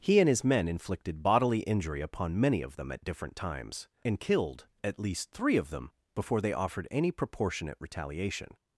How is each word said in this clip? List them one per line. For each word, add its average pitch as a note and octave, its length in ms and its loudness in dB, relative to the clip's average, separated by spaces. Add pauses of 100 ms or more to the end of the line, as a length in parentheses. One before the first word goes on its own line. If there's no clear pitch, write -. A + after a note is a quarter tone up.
He G3+ 160 8
and F3+ 80 8
his C3 160 4
men B2+ 240 4
inflicted E2+ 560 -6
bodily A2+ 420 4
injury D#2+ 380 0
upon E2+ 380 -4
many A#2+ 240 4
of C2+ 140 -10
them C2+ 160 -8
at - 100 -12
different E2 320 -8
times, C2+ 540 -8 (160)
and G#2+ 140 0
killed B2 480 -2 (140)
at G2+ 160 -4
least G2+ 360 -6
three B3 240 0
of D#2 140 -2
them C2+ 200 -8 (240)
before A2 260 0
they G#2 120 -2
offered - 360 -4
any E3 220 0
proportionate F2+ 680 -4
retaliation. D#2 800 -8 (180)